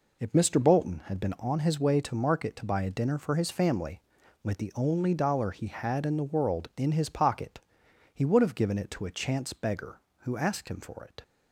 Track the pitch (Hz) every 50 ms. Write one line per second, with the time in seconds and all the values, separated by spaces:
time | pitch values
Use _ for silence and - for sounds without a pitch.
0 | _ _ _ _ - - - 165 170 - - 147 123 147 180 170 - - 87 80
1 | - - 98 92 101 98 92 - - 120 143 156 147 170 156 143 139 143 143 143
2 | 139 - 123 113 117 143 160 151 - 104 - - - 98 98 98 95 95 95 -
3 | 117 127 147 143 - - 147 165 170 - - - 180 170 131 95 82 76 90 -
4 | _ _ _ _ _ - _ _ - 107 101 - 110 95 - 120 127 147 165 175
5 | 180 180 180 160 143 143 143 135 113 95 87 - 113 101 - - - 117 127 139
6 | 143 151 151 156 147 139 156 156 143 107 87 82 87 - _ - 127 147 151 160
7 | 151 - - - 156 135 123 - - - _ - _ _ _ _ _ _ _ _
8 | _ _ _ - 139 143 190 240 240 170 120 - 113 98 101 101 98 - - -
9 | 101 90 - - - - 131 135 131 - - _ - 110 101 - - - - _
10 | _ _ _ _ - - 123 110 143 196 202 - - - 98 90 - - - -
11 | - - _ - - _ _ _ _ _